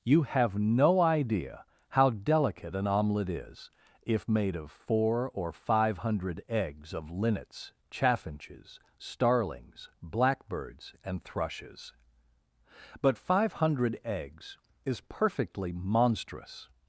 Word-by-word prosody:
You 150 +7 +6
have 120 -6 +1
no 125 - +5
idea 150 - +1 0.3
how 135 0 +6
delicate 130 +1 0
an 95 +1 -1
omelette 105 -1 +1
is, 85 - -8 0.3
if 110 -2 -2
made 105 -5 +1
of 75 -2 -9
four 115 - 0
or 85 -7 -5
five 110 +4 +1
hundred 95 -7 -3
eggs 80 - -4
of 80 -1 -7
linnets, 105 +4 -3 0.2
chaffinches, 75 -2 -2 0.2
starlings, 115 - -1
blackbirds, 125 +11 -2
and 95 -2 -6
thrushes." - - -7 1.1
"But 135 -5 +4
five 195 +3 +1
hundred 130 -8 +1
eggs 75 +3 -8 0.3
is 130 -3 -3
perfectly 110 - -2
monstrous!" 105 +5 -1
110 Hz, 110 wpm, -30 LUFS, 95-130 Hz, 1.1 s, You